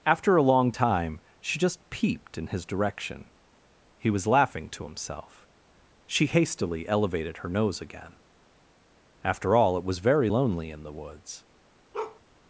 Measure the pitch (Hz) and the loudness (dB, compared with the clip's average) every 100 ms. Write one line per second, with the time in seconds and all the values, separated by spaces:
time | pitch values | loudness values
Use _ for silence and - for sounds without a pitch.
0 | 156 165 - 180 131 131 123 113 123 92 | 2 2 4 6 6 6 4 2 2 2
1 | 82 80 _ _ - 147 175 - _ - | 0 -6 _ _ -8 -2 -2 -2 _ -4
2 | 202 - - - 80 95 80 95 101 - | -2 -2 -8 -10 -6 -6 -4 -2 -2 -2
3 | - 67 69 _ _ _ _ _ _ _ | -12 -12 -16 _ _ _ _ _ _ _
4 | 113 101 98 131 143 - 80 - 76 - | 0 0 2 4 2 -2 -12 -12 -14 -12
5 | - 73 - - _ _ _ _ _ _ | -10 -12 -12 -20 _ _ _ _ _ _
6 | - - 151 170 160 - 90 82 82 104 | -8 -2 2 2 2 -2 -4 -4 0 0
7 | 104 85 80 80 87 95 107 85 80 80 | 2 -2 -4 -8 -4 0 0 -2 -12 -14
8 | 82 - _ _ _ _ _ _ _ _ | -18 -20 _ _ _ _ _ _ _ _
9 | _ _ 95 95 95 113 101 90 92 90 | _ _ -4 -2 2 4 4 2 -4 0
10 | 104 151 113 110 135 85 80 76 76 76 | 2 2 2 2 0 -2 -6 -12 -12 -12
11 | 73 76 - - _ _ _ _ _ - | -14 -16 -18 -20 _ _ _ _ _ -10
12 | 440 - _ _ | -10 -12 _ _